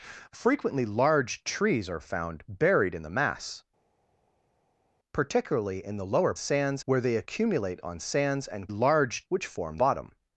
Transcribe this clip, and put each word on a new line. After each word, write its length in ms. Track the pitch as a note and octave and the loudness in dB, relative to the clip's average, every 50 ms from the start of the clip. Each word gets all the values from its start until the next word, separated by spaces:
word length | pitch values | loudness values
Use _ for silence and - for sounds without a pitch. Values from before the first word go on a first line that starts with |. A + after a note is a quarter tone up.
| - - - - - - - | -18 -18 -18 -18 -20 -20 -20
Frequently 500 | - - A#3 C#4+ C#4 - A3 - C3+ B2 | 0 2 2 2 2 0 -2 0 0 -2
large 600 | G#2 G2+ A2+ C3 D3+ D#3+ D3 C3 G#2+ - - _ | 0 2 2 4 4 4 4 2 0 -6 -8 _
trees 440 | - - - G3 A3 E3+ A#2 F#2+ | -8 -2 0 2 2 2 2 0
are 120 | F2 F2 D#2 | -2 -6 -8
found 420 | - - F#2+ F2 E2+ E2 E2 D#2 - | -6 -4 -4 -4 -2 -4 -6 -10 -12
buried 480 | - G2+ - D3+ F3+ G3 D3+ G#2 F2+ E2+ | -14 -2 2 2 4 4 4 2 2 -2
in 80 | E2+ D#2 | -6 -10
the 60 | D#2 | -6
mass, 540 | F2+ B2 C#3+ A#2 C#2 - - - - - _ _ _ _ _ _ _ _ _ _ _ _ _ _ _ _ _ _ _ _ _ _ _ _ _ _ _ _ _ _ | -2 0 0 0 -2 -4 -10 -12 -14 -14 _ _ _ _ _ _ _ _ _ _ _ _ _ _ _ _ _ _ _ _ _ _ _ _ _ _ _ _ _ _
particularly 720 | - - C#3 - - B3 A#3 - D#3 A#2+ G#2 G2 F#2+ F#2+ - | -2 -2 -2 2 2 0 2 2 0 0 0 0 -4 -4 -6
in 140 | G2 G#2 G2+ | -6 -6 -6
the 80 | F#2+ | -2
lower 280 | F#2+ A2+ D#3 F#3 C3+ F2+ | 2 2 4 4 2 0
sands, 480 | - - - D3 C#3+ C#3+ C#3 C#3 C3+ - | -2 -2 0 0 2 2 0 -2 -4 0
where 160 | - C3 C3 | 2 2 2
they 160 | A#2 B2+ A#2 | 4 2 0
accumulate 640 | A2 - - - - A3 A#3 F#3+ C3+ G2+ F#2 F2+ - - | 0 -2 -4 -2 0 0 2 2 0 0 -2 -4 -6 -8
on 160 | E2 F2 E2+ | -10 -10 -8
sands 480 | - - - D3 C#3+ C#3+ C#3 C#3 C3 | -8 -2 0 0 0 2 0 -2 -4
and 240 | - G2+ G#2 G2 | -6 -8 -10 -8
large 600 | F#2+ G#2 G2+ B2 C3+ D#3 D#3 C#3+ A#2+ - - _ _ | -6 -2 2 4 4 6 4 2 2 -2 -10 _ _
which 180 | F3 F#3 - | -4 -4 -4
form 320 | - - - F2 D#2 D#2 D#2 | -6 -8 -6 -6 -6 0 2
bottom. 300 | A#2+ C#3 A#2+ D#2+ A#1+ - _ _ _ _ _ | 2 2 2 0 -4 -12 _ _ _ _ _